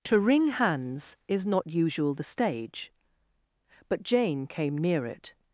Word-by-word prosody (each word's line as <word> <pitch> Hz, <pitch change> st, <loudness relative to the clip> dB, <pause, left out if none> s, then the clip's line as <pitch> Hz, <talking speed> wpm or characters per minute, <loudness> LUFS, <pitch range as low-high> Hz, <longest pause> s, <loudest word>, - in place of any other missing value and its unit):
To 220 Hz, -3 st, +5 dB
wring 275 Hz, +9 st, +5 dB
hands 150 Hz, -, -1 dB
is 195 Hz, -1 st, -1 dB
not 190 Hz, -5 st, 0 dB
usual 160 Hz, -3 st, +1 dB
the 150 Hz, -, -7 dB
stage, 150 Hz, -, -3 dB, 1.0 s
but -, -, -3 dB
Jane 215 Hz, -, +2 dB
came 145 Hz, 0 st, -3 dB
near 160 Hz, -4 st, +1 dB
it. 115 Hz, -, -10 dB
165 Hz, 140 wpm, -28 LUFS, 145-210 Hz, 1.0 s, To